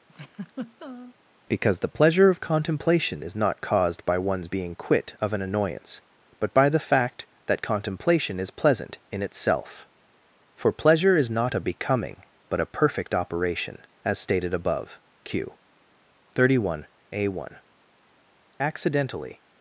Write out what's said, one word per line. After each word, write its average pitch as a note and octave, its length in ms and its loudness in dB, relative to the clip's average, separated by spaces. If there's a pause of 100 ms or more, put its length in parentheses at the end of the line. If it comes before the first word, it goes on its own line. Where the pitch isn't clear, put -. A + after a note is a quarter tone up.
(1500)
Because G#2 300 0
the - 100 -4
pleasure E3 400 4
of F3+ 120 0
contemplation D#3 840 0
is G2 120 -10
not G#2+ 280 0
caused F2+ 420 0
by F2+ 140 2
one's F#2+ 300 -2
being F2 280 -4
quit - 460 0
of G#2 120 -2
an G2+ 80 -2
annoyance, F#2+ 600 -4 (400)
but G#2+ 120 -2
by C3+ 160 6
the D3 120 2
fact - 460 0 (200)
that G2 140 0
contemplation G#2 800 -2
is F#2 100 -4
pleasant - 480 0 (140)
in G2 100 -4
itself: - 640 -2 (680)
for - 180 2
pleasure E3 440 4
is B2 140 2
not A#2 240 0
a F#2+ 60 0
"becoming" F2+ 640 -2 (260)
but F2 100 0
a E2 80 0
perfect - 480 -2
operation, F2 640 -2 (260)
as G2+ 140 0
stated F2+ 340 0
above E2+ 460 -2 (240)
(Q. - 340 -6 (760)
Thirty B2+ 320 4
one, D#2 220 -4 (240)
A. G#2 160 0
One). F2 300 -8 (1000)
Accidentally C#3 840 -2 (200)